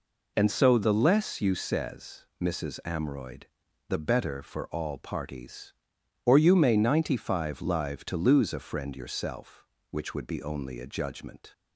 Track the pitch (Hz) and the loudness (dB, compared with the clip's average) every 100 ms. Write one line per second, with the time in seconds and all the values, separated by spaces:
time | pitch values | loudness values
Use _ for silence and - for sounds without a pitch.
0 | _ _ _ - 104 - 131 120 104 107 | _ _ _ 0 0 4 6 6 4 4
1 | 139 214 - - 98 92 - 90 64 - | 4 2 0 -2 0 0 -2 -2 -2 -10
2 | - - _ _ 87 - 78 - - 82 | -18 -20 _ _ -4 -2 -6 -8 -6 -4
3 | 78 69 64 64 - _ _ _ _ 90 | -4 -6 -10 -12 -18 _ _ _ _ -4
4 | 78 120 82 69 71 78 - 82 78 71 | 0 0 0 -6 -8 -8 -6 -4 -4 -6
5 | - 87 71 67 64 - - _ _ _ | -6 -6 -6 -10 -12 -16 -18 _ _ _
6 | _ _ - 143 156 190 135 107 113 151 | _ _ 4 6 8 6 6 6 4 2
7 | 156 131 - 92 78 73 85 85 73 71 | 0 -4 -2 -2 -2 -4 -2 0 -2 -6
8 | - 85 92 143 101 71 - 78 69 65 | -6 0 4 4 2 -4 -6 -6 -6 -8
9 | 62 - 82 60 - - _ _ _ 76 | -10 -6 -6 -8 -14 -20 _ _ _ -6
10 | - 76 64 78 73 73 65 60 67 - | -4 -8 -6 -6 -4 -4 -6 -8 -8 -4
11 | 69 67 67 - - _ _ | -6 -6 -12 -14 -20 _ _